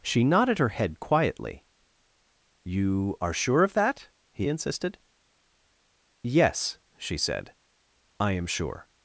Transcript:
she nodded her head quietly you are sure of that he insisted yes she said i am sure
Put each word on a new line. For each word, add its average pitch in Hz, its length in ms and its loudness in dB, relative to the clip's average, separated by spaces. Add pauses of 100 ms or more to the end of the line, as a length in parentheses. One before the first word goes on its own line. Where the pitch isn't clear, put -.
she - 220 2
nodded 208 340 4
her 127 120 2
head 90 300 -4
quietly 117 680 -2 (1000)
you 95 580 0
are 87 120 -2
sure 143 300 2
of 196 80 0
that 220 360 -2 (260)
he - 160 -2
insisted 160 480 -6 (1200)
yes 131 560 0 (200)
she - 180 -8
said 53 380 -6 (680)
i 101 120 0
am 90 140 -2
sure - 420 -6 (160)